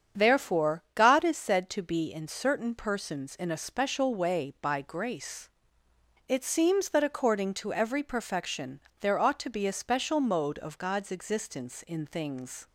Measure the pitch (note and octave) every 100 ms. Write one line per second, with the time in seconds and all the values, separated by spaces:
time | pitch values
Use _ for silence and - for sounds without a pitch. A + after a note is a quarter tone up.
0 | _ G3+ G#3+ C4+ - E3+ D3+ D#3+ _ -
1 | A3+ D4 E4+ D#4 - F#3 F#3 - E3+ E3
2 | D#3+ D#3+ D#3 - C4 C#4+ A#3 A3+ G#3+ G3+
3 | - D3 C3+ - F3+ D#3+ - - C4+ -
4 | C4+ G#3+ F3 F3+ C#3 - C#3+ C#3+ C3+ D#3+
5 | A#3+ F3 - - - _ _ _ _ _
6 | _ _ - C4 - - E4 G4 F#4 -
7 | D4 - A#3+ G#3 G3 F#3+ G#3 F3 A3 C#4
8 | C#4 A#3+ - F3+ - - C3 C#3 _ _
9 | G3+ F#3 A#3 C#4+ C4+ A3 G3 G3 - B3+
10 | - D4+ B3+ E3+ D3 D3 D#3 - F#3 G3+
11 | G3 F3+ - G#3+ - D3 B2 - - E3
12 | D3+ E3+ D3 C3 B2+ - -